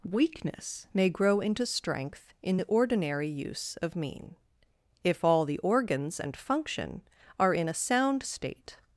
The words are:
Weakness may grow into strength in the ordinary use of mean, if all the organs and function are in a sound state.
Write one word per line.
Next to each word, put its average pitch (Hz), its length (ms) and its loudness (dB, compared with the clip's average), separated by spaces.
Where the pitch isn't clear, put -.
Weakness - 880 -2
may 190 160 6
grow 202 300 4
into 214 260 0
strength - 760 -6
in 185 160 0
the 185 100 0
ordinary 190 600 2
use - 500 -8
of 165 180 -4
mean, 165 400 -8
if 175 200 2
all 165 200 6
the 143 160 -2
organs 175 600 0
and 139 160 -6
function - 640 -4
are 190 140 4
in 165 140 0
a 165 60 -2
sound 262 500 0
state. - 540 -10